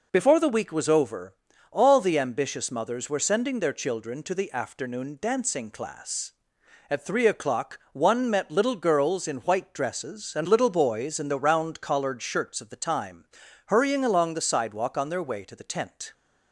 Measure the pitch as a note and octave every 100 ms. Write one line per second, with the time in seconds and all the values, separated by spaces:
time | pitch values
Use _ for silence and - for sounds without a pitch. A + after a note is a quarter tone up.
0 | _ F#3 B3+ D#4+ D#4 A3 G3+ D#3 C3+ D#3
1 | A#2+ G#2 F#2 _ _ _ _ E3+ C4 C4+
2 | F#3+ D#3 B2+ A#2+ C3+ C3 - A#2+ A#2 A#2+
3 | - C#3+ - G#3+ B3 B3 D#3+ - C#3 A2+
4 | A2 C3 D3+ F3+ F#3+ B2 G#2+ - B2+ B2
5 | C3+ D3 A3 C4 A3+ C#3+ A2 - F#2 -
6 | - - - _ _ _ _ - _ -
7 | - G#3+ A3+ - D3 A#2 - - _ C3+
8 | E3+ A#3 B3+ G3 - D#3+ A#3 A3 E3+ D3+
9 | C#3+ F#3 - C3+ - F#3+ - - B2 -
10 | - G#3+ - D3+ E3 A3 B3 F3 C3+ G#2+
11 | C#3+ D3+ C#3+ C#3 C#3+ E3 E3 D#3 - C#3+
12 | C3+ B2 - F3+ B2 - A2 - - D3
13 | G2 F2 _ - - - - G#3 C#4 C#4
14 | B3+ F#3 E3+ D#3+ - C3 A2+ G#2 B2+ D3+
15 | C#3+ F3+ D3 G#2 F#2+ A2 - F3 A2+ _
16 | - _ _ _ _